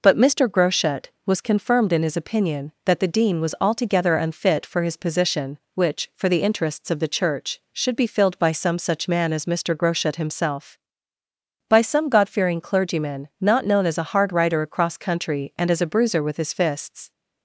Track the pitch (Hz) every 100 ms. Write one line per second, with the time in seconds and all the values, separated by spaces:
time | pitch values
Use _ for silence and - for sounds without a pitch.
0 | 196 180 269 - 247 185 180 - 160 139
1 | - _ - 190 - 208 - 247 208 165
2 | 160 165 - 220 185 147 147 _ - 180
3 | 180 220 226 170 160 - 190 226 226 185
4 | 180 160 160 - 196 156 - 180 170 -
5 | 175 165 180 160 135 147 _ - 175 -
6 | - _ 185 175 202 214 156 - - 156
7 | 151 - 170 143 - - _ - - 233
8 | 233 - 196 - 165 160 175 175 - 165
9 | - 175 165 156 165 170 - 156 170 165
10 | 160 147 156 - 160 139 - - _ _
11 | _ _ _ _ _ _ _ 226 226 294
12 | 311 233 202 - 185 170 - 190 190 160
13 | 147 139 143 _ 190 240 - 202 185 160
14 | 160 202 196 175 170 160 151 - 170 -
15 | - 170 - 147 139 - 170 170 165 214
16 | 233 165 147 147 156 - 170 143 - -
17 | - _ _ _